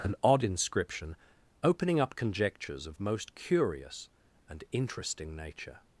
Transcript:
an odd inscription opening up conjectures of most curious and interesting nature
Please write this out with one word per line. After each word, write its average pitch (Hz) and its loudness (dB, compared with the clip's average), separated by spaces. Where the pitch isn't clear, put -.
an 98 0
odd 135 8
inscription 90 -2
opening 175 4
up 131 2
conjectures 92 -2
of 78 -12
most 104 -4
curious 92 -2
and 80 -12
interesting 98 -4
nature 78 -12